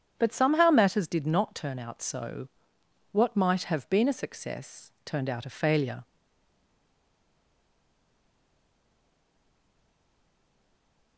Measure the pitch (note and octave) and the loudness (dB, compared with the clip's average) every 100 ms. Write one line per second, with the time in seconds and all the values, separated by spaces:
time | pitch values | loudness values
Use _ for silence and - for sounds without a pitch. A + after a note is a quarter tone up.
0 | _ _ A3+ - C4+ D#4 E4+ C#4+ G3 G#3+ | _ _ -2 0 2 6 6 6 4 2
1 | E3+ E3+ C#3+ E3+ A3 - C#3+ B2+ A#2+ - | -2 -2 0 0 -2 -6 -8 -8 -10 -10
2 | - C3 A#2 A2 B2+ _ _ _ _ _ | -10 -8 -8 -10 -12 _ _ _ _ _
3 | _ G3+ B3 G3+ F#3 F3+ - D#3 - F#3+ | _ 0 2 2 2 0 -2 -4 0 2
4 | B3+ C4 D#3 - B2 B2+ C3+ - - _ | 2 -2 -8 -10 -10 -10 -12 -20 -20 _
5 | - D3+ C3 A#2+ B2 - D#3 D#3 B2+ A#2+ | -8 -4 -4 -6 -10 -2 2 2 0 -6
6 | - _ _ _ _ _ _ _ _ _ | -14 _ _ _ _ _ _ _ _ _
7 | _ _ _ _ _ _ _ _ _ _ | _ _ _ _ _ _ _ _ _ _
8 | _ _ _ _ _ _ _ _ _ _ | _ _ _ _ _ _ _ _ _ _
9 | _ _ _ _ _ _ _ _ _ _ | _ _ _ _ _ _ _ _ _ _
10 | _ _ _ _ _ _ _ _ _ _ | _ _ _ _ _ _ _ _ _ _
11 | _ | _